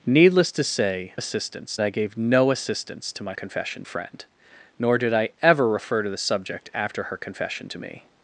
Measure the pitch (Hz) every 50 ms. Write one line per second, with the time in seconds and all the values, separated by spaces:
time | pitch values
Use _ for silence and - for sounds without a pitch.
0 | _ 123 127 151 170 185 180 185 170 - - - 143 - - - 110 98 92 92
1 | 90 92 - - - - - 107 - - - - - - - - 107 104 95 113
2 | 107 98 - 113 113 117 127 127 131 135 135 - - - 107 - - - - -
3 | - - - - 107 95 95 - - 98 - 92 92 - - - - - - 85
4 | 92 - - - - _ _ _ _ - - - - _ _ - 120 117 123 120
5 | 123 117 113 110 113 - _ _ - 165 165 143 127 113 107 104 - - 123 110
6 | 104 101 98 - - - 110 98 92 - 98 92 _ - - 110 104 104 - -
7 | 95 - - - - 98 95 - - - - - 101 - - - - 50 - -
8 | _ _ _ _